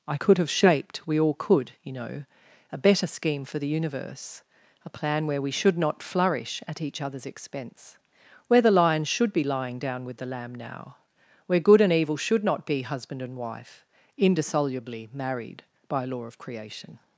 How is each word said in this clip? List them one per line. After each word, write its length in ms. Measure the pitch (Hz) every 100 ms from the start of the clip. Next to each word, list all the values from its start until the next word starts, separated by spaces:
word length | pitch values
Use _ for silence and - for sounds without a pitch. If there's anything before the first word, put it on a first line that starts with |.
| -
I 100 |
could 220 | 143 - 185
have 120 | 156
shaped 580 | - 190 143 - - -
(we 120 | 156
all 140 | 156
could, 400 | 143 - 170 120 -
you 100 | 143
know) 320 | 131 117 135 143 _ _ _ _
a 60 | 131
better 300 | 190 196 180
scheme 380 | - 160 143
for 140 | 135 151
the 80 | 143
universe, 760 | 156 160 131 - - - - _ _ _ _
a 40 | -
plan 380 | - 151 151 151
where 140 | 143
we 100 | 139
should 260 | - 202 170
not 260 | 156 -
flourish 600 | - 185 185 135 113 - -
at 140 | 151
each 200 | 151 -
other's 240 | 139 131
expense, 720 | 131 - - 143 117 _ - _ _ _ _ - _
where 140 | 240
the 100 | 226
lion 340 | 190 170 156
should 280 | 151 - 233
be 100 | 180
lying 360 | 139 135 127 123
down 260 | 135 127
with 120 | 127 120
the 80 |
lamb 300 | 127 127 120
now, 420 | 120 117 - - - _ _ _ _ -
where 120 | 180
good 220 | 175 208
and 100 | 202
evil 260 | 165 151 151
should 260 | - 220
not 220 | 202 151
be 180 | - 139
husband 380 | 120 139 - 135
and 160 | 127 127
wife, 480 | 117 113 117 - _ _ _ -
indissolubly 920 | 190 170 147 151 143 127 120 113 110
married 500 | 135 131 127 110 - _ _ _
by 180 | 143
law 180 | 127 127
of 120 | 117 -
creation. 640 | - 117 107 - - 120 _